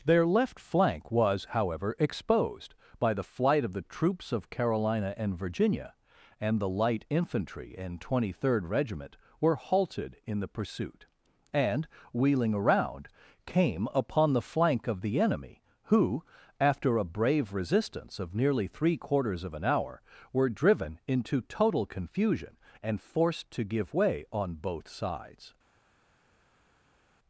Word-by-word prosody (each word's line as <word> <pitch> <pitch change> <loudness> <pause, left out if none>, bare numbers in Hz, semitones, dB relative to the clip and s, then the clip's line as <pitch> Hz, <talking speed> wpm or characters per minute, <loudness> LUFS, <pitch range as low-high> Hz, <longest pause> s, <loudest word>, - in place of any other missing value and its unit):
Their 165 +3 +6
left 225 +9 +2
flank 180 -7 +1
was, 110 -4 +3
however, 100 -1 -1
exposed 150 - +1 0.2
by 115 -2 +2
the 100 -2 -4
flight 135 +9 +3
of - - -4
the 100 -3 -5
troops 175 - -2
of 105 -10 -3
Carolina 110 -4 0
and 100 -5 -3
Virginia, 90 -2 0 0.5
and 110 +1 +1
the 100 -2 -1
light 110 +4 0
infantry 155 - -2
and 90 -2 -9
Twenty 120 -3 0
third 115 -3 0
Regiment 70 -3 -3 0.2
were 160 +1 +4
halted 185 +5 -1
in 105 -3 -3
the 95 - -4
pursuit, - - -8 0.5
and, 155 +6 +1 0.3
wheeling 125 -3 +3
around, 75 -8 +2 0.4
came 180 -1 +2
upon 140 +3 +3
the 125 - +3
flank 155 -1 +1
of 105 -6 -2
the 105 0 0
enemy, 65 -3 -1 0.2
who, - - +3 0.4
after 135 -3 +3
a 105 - +1
brave 110 - +1
resistance 160 - -1
of 90 -2 -6
nearly 125 -1 +2
three 160 - +1
quarters 115 - -1
of 95 -3 -7
an 75 - -8
hour, - - 0 0.3
were 130 0 +3
driven 115 - +3
into 130 +1 0
total 215 - +1
confusion 170 - -2 0.2
and 110 -2 -3
forced 165 +1 -1
to 120 - -3
give 110 +2 -3
way 195 +3 +2
on 100 -6 -3
both 75 - -6
sides. - - -8
115 Hz, 140 wpm, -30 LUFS, 100-150 Hz, 0.5 s, Their